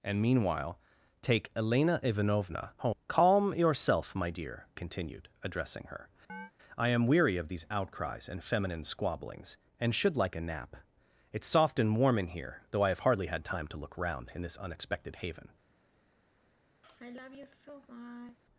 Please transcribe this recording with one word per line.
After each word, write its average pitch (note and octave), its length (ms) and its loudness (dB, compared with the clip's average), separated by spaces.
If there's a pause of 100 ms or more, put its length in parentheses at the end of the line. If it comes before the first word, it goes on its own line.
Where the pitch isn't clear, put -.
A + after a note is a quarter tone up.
And G2+ 180 2
meanwhile F#2 560 2 (440)
take A2+ 340 2
Elena B2+ 480 2
Ivanovna G#2 760 0
home... A2+ 180 0 (120)
Calm G3 460 6
yourself, C#3 640 2
my F2 160 0
dear," D2 420 -8
continued, D#2+ 560 -8 (140)
addressing - 460 -4
her. - 200 -12 (680)
"I A#2+ 120 2
am A#2+ 180 4
weary C#3 300 6
of E2 100 -2
these E2+ 240 -8
outcries E2 580 -4
and F2+ 140 -6
feminine F#2 400 -2
squabblings, - 720 -6 (240)
and A#2 160 0
should F3+ 220 2
like F#2+ 180 2
a E2 60 -4
nap. D#2+ 340 -6 (560)
It's - 160 -4
soft D#3+ 320 4
and A2 180 4
warm B2 220 4
in F#2 80 0
here, E2 360 -10 (100)
though G2+ 100 4
I G2 60 6
have F#2 120 0
hardly G2 260 2
had D#2 180 -4
time D#2 240 -4
to - 80 -10
look D2 200 -10
round D#2 380 -4
in E2+ 60 -6
this E2+ 160 -6
unexpected - 580 -8
haven." - 360 -10 (3000)